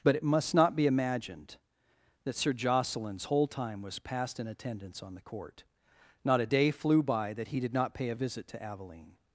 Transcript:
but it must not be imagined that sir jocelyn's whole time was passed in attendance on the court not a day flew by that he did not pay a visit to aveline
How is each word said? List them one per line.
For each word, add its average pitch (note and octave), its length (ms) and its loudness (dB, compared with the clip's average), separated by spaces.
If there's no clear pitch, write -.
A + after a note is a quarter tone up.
but C#3 120 6
it - 80 -4
must D3+ 320 2
not E3+ 200 6
be D3+ 120 4
imagined B2+ 680 -2
that B2+ 120 -6
sir - 180 0
jocelyn's A#2+ 720 0
whole C#3+ 240 2
time A2 340 -6
was G2 180 -10
passed B2+ 400 -6
in A2+ 80 -6
attendance G#2+ 560 -10
on F#2+ 120 -14
the F2 60 -16
court - 420 -12
not C3 160 6
a A2+ 60 0
day C#3 260 4
flew D#3 320 4
by A2 320 -2
that A2+ 140 -8
he C3+ 120 -2
did A#2+ 120 -4
not B2+ 220 0
pay B2+ 140 -4
a A#2 60 -2
visit A#2+ 340 -6
to A2+ 140 -12
aveline F#2 540 -12